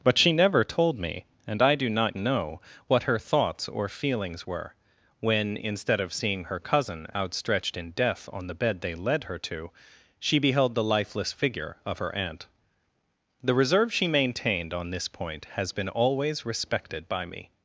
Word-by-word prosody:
But 125 Hz, 0 st, +5 dB
she 170 Hz, +4 st, +9 dB
never 185 Hz, +5 st, +6 dB
told 165 Hz, -5 st, +1 dB
me, 85 Hz, -3 st, -5 dB, 0.2 s
and 105 Hz, +1 st, -3 dB
I 135 Hz, +3 st, +8 dB
do 135 Hz, -4 st, -1 dB
not 110 Hz, -2 st, +1 dB
know, 95 Hz, -, -1 dB, 0.3 s
what -, -, +4 dB
her -, -, +2 dB
thoughts -, -, 0 dB
or 105 Hz, -1 st, -3 dB
feelings 100 Hz, -8 st, -3 dB
were -, -, -7 dB, 0.5 s
when, 105 Hz, -2 st, +1 dB
instead 105 Hz, 0 st, -1 dB
of 95 Hz, -4 st, -3 dB
seeing 100 Hz, -3 st, -1 dB
her 90 Hz, +2 st, -6 dB
cousin 110 Hz, -, 0 dB
outstretched 95 Hz, -1 st, -1 dB
in 85 Hz, -1 st, -8 dB
death 125 Hz, +6 st, -1 dB
on 90 Hz, -2 st, -8 dB
the 90 Hz, -, -7 dB
bed 105 Hz, 0 st, -1 dB
they 85 Hz, -, -3 dB
led 85 Hz, -, -1 dB
her -, -, -7 dB
to, 85 Hz, 0 st, -8 dB, 0.5 s
she 150 Hz, -, +4 dB
beheld 135 Hz, -4 st, +3 dB
the 115 Hz, -, +2 dB
lifeless 105 Hz, -2 st, 0 dB
figure -, -, -3 dB
of -, -, -4 dB
her -, -, -4 dB
aunt. -, -, -4 dB, 1.0 s
The 125 Hz, 0 st, +2 dB
reserve 190 Hz, -, +4 dB
she 185 Hz, -, +3 dB
maintained 120 Hz, -, +1 dB
on 85 Hz, 0 st, -5 dB
this 90 Hz, -1 st, -3 dB
point -, -, -9 dB
has 95 Hz, -3 st, -3 dB
been 100 Hz, -2 st, -4 dB
always 135 Hz, +7 st, +1 dB
respected 115 Hz, -1 st, -3 dB
by -, -, -3 dB
me. -, -, -13 dB
110 Hz, 180 wpm, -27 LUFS, 90-135 Hz, 1.0 s, she